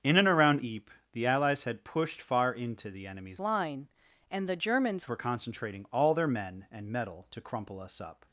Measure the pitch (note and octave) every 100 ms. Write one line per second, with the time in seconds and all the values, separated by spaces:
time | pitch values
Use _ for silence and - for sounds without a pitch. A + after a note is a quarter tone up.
0 | C3+ F3 G3 E3 D3+ C#3+ A#2+ A2 - -
1 | _ A#2+ A#2+ C3+ C#3+ C#3+ B2 A2+ - D#3+
2 | D#3 - - B2 B2+ A#2 A#2+ A2 G#2 F#2+
3 | F#2+ F#2+ F#2+ F#2 G3+ A3 E3 C#3 C#3+ _
4 | _ _ _ G3 F#3+ F3+ G#3+ B3+ B3+ F#3+
5 | - A#2 A#2+ A#2+ - G#2+ A2 G2 G2+ B2
6 | D3+ D#3+ D#3+ A#2 F#2+ F#2 - A2 G#2 A#2+
7 | G#2+ E2 - - - A2+ G#2 G2 F#2+ -
8 | E2+ D#2 _